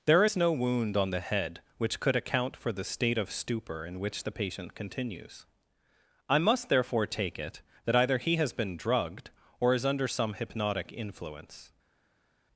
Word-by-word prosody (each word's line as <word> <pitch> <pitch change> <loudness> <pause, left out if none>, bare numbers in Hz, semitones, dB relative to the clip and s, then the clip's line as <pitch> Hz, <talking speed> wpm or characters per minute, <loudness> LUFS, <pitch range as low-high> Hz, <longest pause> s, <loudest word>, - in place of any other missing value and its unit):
There 170 +6 +9
is 215 -1 +4
no 170 -1 +4
wound 125 -6 0
on 95 -1 +3
the 90 - 0
head 90 - -2 0.2
which 115 0 -1
could 135 -3 +2
account 125 +1 0
for 120 - -3
the 95 -2 -5
state 120 0 +1
of 95 -3 -2
stupor 80 -9 -4
in 90 +2 -9
which 100 +1 -3
the 110 - -4
patient 95 -4 -5
continues. 105 -1 -7 0.8
I 140 +3 +6
must, 245 +8 +3
therefore, 120 -3 +3
take 100 -4 -3
it - - -8 0.2
that 115 +1 +4
either 125 +1 +5
he 165 +7 +2
has 155 -6 +1
been 100 -7 -3
drugged - - -1 0.3
or 125 +1 +5
is 125 - -1
under 135 -1 +2
some 115 -4 -1
hypnotic 105 0 -3
influence. 95 -9 -10
115 Hz, 175 wpm, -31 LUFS, 100-130 Hz, 0.8 s, There